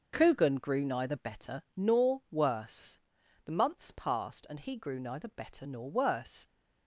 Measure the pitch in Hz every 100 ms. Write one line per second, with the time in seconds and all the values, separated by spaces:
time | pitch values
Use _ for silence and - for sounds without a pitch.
0 | _ - 339 285 156 135 - 139 139 127
1 | 131 143 113 113 - 165 _ - 202 233
2 | 254 262 _ 156 143 110 110 - - -
3 | _ _ _ _ - 165 269 349 - -
4 | - 117 101 - - 147 262 247 147 131
5 | 127 135 220 - - - 147 123 131 196
6 | 262 120 - - - _ _ _